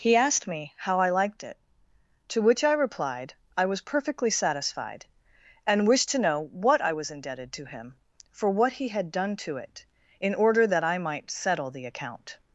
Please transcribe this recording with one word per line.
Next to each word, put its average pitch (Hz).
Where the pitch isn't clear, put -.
He 233
asked 262
me 156
how 185
I 185
liked 196
it; 123
to 226
which 240
I 294
replied, 143
I 185
was 190
perfectly 277
satisfied; 139
and 208
wished 269
to 277
know 156
what 247
I 185
was 156
indebted 131
to 143
him 123
for 208
what 220
he 254
had 196
done 202
to 143
it, -
in 196
order 220
that 175
I 170
might 156
settle 151
the 127
account. -